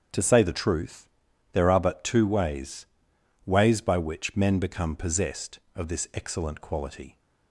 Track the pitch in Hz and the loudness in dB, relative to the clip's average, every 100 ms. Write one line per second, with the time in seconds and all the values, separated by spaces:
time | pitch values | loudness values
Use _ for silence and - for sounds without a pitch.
0 | _ - - 120 92 - - 78 - - | _ -4 4 6 4 0 -2 -2 -4 -14
1 | _ _ _ _ _ 98 90 92 87 - | _ _ _ _ _ 2 4 4 2 -2
2 | - 120 104 104 82 71 67 - - _ | -2 0 2 0 -2 -6 -12 -16 -20 _
3 | _ _ _ _ - 95 110 110 - 90 | _ _ _ _ 0 4 4 2 0 0
4 | 78 82 - 104 98 95 90 - 82 76 | -2 -8 -6 0 2 2 -2 -4 -6 -4
5 | 87 78 82 - - - _ - 82 82 | -4 -2 -4 -6 -16 -18 _ -10 -6 -6
6 | - - - - 78 76 - 80 69 - | -8 -10 -8 -6 -6 -8 -8 -8 -8 -12
7 | 65 _ _ _ _ | -18 _ _ _ _